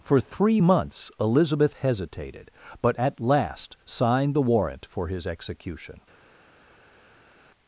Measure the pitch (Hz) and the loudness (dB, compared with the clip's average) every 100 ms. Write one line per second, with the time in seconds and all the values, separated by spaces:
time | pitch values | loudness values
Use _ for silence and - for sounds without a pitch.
0 | - 135 - - 208 220 175 180 73 - | 2 2 2 0 2 4 4 4 0 -12
1 | - - 107 127 165 147 147 - 135 107 | -16 -4 2 2 2 2 0 2 -2 -2
2 | 85 - 69 - - _ - - 120 120 | -6 -8 -12 -14 -20 _ -20 -2 -2 0
3 | 131 - 117 143 92 65 - - - - | -4 -2 0 0 0 -8 -12 -14 -14 -2
4 | 117 127 143 147 127 117 82 69 - - | 0 2 2 2 2 2 0 -6 -10 -6
5 | 87 92 87 85 - 87 98 80 - - | -4 -4 -6 -8 -10 -10 -10 -12 -14 -20
6 | _ - - - _ _ _ - _ _ | _ -20 -20 -20 _ _ _ -20 _ _
7 | _ _ _ _ _ _ | _ _ _ _ _ _